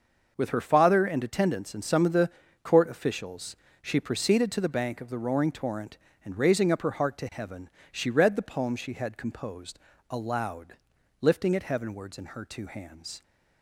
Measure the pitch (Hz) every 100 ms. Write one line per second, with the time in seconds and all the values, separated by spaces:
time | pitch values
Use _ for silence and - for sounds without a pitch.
0 | _ _ _ - 131 123 - 151 170 196
1 | 196 147 120 - 190 107 98 107 - 160
2 | 170 170 170 _ _ _ - 165 165 120
3 | 135 - 92 90 - - _ _ - 147
4 | - 123 - 220 233 208 180 135 123 117
5 | 120 123 120 135 156 - 127 107 107 -
6 | _ _ 104 92 147 190 185 165 156 -
7 | 143 - 131 - 104 92 92 _ - -
8 | 123 120 196 208 - - 123 120 - 117
9 | 120 - 117 - 117 87 87 - _ _
10 | _ 123 113 120 110 85 85 - _ _
11 | _ _ 139 - 185 185 - 127 113 98
12 | 98 - 92 - 110 - 98 107 85 80
13 | - - _ _ _ _